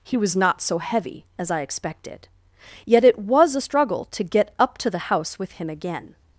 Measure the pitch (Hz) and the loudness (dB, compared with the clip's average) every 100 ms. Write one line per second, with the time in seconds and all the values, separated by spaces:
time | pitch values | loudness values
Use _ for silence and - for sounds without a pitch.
0 | - 247 202 185 185 - - 170 - 226 | -2 -2 0 2 2 0 -4 -4 -2 -4
1 | 165 - _ - 175 165 139 - 165 - | -4 -16 _ -12 -6 -6 -6 -8 -10 -12
2 | - - - _ _ _ - - - 233 | -18 -18 -20 _ _ _ -20 -18 2 6
3 | 247 220 202 269 330 269 - 285 269 180 | 6 4 0 4 4 2 -2 0 0 -2
4 | - - 185 208 - - 247 - 233 175 | -8 -8 0 0 0 0 0 0 -6 -6
5 | - 185 147 - 190 - 160 156 180 156 | -2 -2 -2 -10 -12 -8 -10 -8 -10 -10
6 | 156 _ _ | -12 _ _